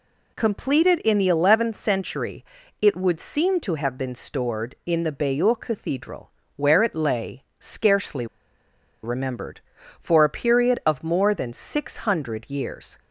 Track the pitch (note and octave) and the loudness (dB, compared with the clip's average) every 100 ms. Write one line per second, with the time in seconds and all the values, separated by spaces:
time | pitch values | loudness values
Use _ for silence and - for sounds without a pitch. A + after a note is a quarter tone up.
0 | _ _ _ - A3 G3+ - D4 E4+ F4 | _ _ _ -2 -2 0 0 4 4 2
1 | A3 G#3 F#3 E3 F3+ A3 A3+ G#3+ - G3 | 2 2 2 4 4 4 2 -2 -2 -2
2 | F3+ D3 A2+ B2 _ - - _ G#3 F#3 | -2 -6 -6 -8 _ -20 -20 _ 0 2
3 | F#3 E3 - D4 F4 F#4 - D3+ C#3+ B2+ | 0 2 0 2 2 0 -2 -2 -2 -2
4 | C3 B2 - C3+ B2 A2 A#2+ - - E3+ | -4 -4 -4 -2 -2 -4 -6 -8 -4 -2
5 | E3 C#3 C#3+ C3+ G3 A#3 - G#3+ - C3 | -2 -2 -2 2 0 0 -4 -6 -4 -6
6 | B2 E2 - _ _ - C#3+ E3+ A3+ D#3+ | -8 -14 -14 _ _ -2 2 2 2 0
7 | D3+ B2 G2 A#2+ _ _ - - G#3 G3 | -2 -2 -4 -12 _ _ -4 2 4 2
8 | - C3+ A#2+ _ _ _ _ _ _ _ | 0 -4 -6 _ _ _ _ _ _ _
9 | A2+ B2 C3+ A#2 D#2 - _ _ - - | -6 -2 -2 -4 -8 -10 _ _ -20 -20
10 | - E3 D3+ - A#3 A#3+ A#3+ A#3+ - C#3+ | 2 4 4 0 2 2 2 2 0 -2
11 | D#3+ F3 G3+ G#3 B2 A#2+ - D4 D4 - | -2 0 2 0 -4 -2 0 0 -2 -4
12 | - F3+ C3+ A2 - C#3 A2+ C#2+ - - | -2 -2 -2 -8 -6 -6 -4 -8 -12 -14
13 | _ | _